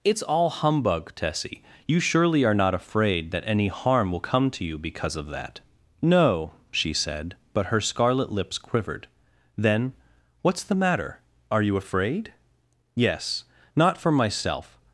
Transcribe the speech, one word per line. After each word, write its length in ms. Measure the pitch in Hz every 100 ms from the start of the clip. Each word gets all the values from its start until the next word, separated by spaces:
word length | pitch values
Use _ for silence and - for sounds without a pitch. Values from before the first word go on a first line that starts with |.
"It's 200 | 202 220
all 260 | - 156 170
humbug, 640 | - 151 151 110 82 80
Tessie; 480 | - 80 - - - - - -
you 120 | 170
surely 440 | - 160 170 160
are 120 | 117
not 180 | 104 95
afraid 580 | 92 - 107 107 87 82
that 120 | 87
any 220 | 92 104 101
harm 440 | - 127 131 95
will 120 | 87
come 320 | - 127 135
to 140 | -
you 120 | 85 78
because 400 | 80 - 82 80
of 120 | 73
that." 320 | 67 - - _ _ _ _
"No," 520 | 160 180 151 87 78 - _
she 240 | - 80
said, 420 | 76 76 73 80 - _
but 140 | 107 90
her 120 | 113
scarlet 520 | - - 120 131 -
lips 260 | 101 90 -
quivered. 500 | - 120 - - - _ _ _ _ -
"Then, 360 | 107 107 127 - _ _ _ _
what's 220 | 170 180
the 120 | -
matter? 460 | 190 185 156 73 - _ _ _
Are 120 | 107
you 160 | 104 98
afraid?" 560 | - 95 101 180 226 _ _ _ _ _ _
"Yes. 500 | - 113 80 - - - _ _
Not 220 | - 175 180
for 140 | 170
myself." 680 | 147 110 - 92 71 - _ _